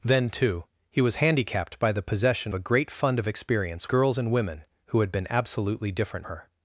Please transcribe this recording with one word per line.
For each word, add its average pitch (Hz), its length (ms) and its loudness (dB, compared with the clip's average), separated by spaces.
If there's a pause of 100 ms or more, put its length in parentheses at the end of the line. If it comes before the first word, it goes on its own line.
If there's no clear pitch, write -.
Then, 123 260 2
too, 98 360 0 (260)
he 139 100 2
was 120 160 2
handicapped 135 640 0
by 110 120 2
the 101 100 -2
possession 110 520 0
a 95 60 -4
great 123 300 0
fund 131 300 0
of 104 80 -2
experience 98 640 -2
girls 127 300 2
and 113 140 0
women 92 320 -2 (240)
who 117 120 2
had 98 120 2
been 95 180 -2
absolutely 110 640 -2
different 95 340 -4
her. - 240 -12 (160)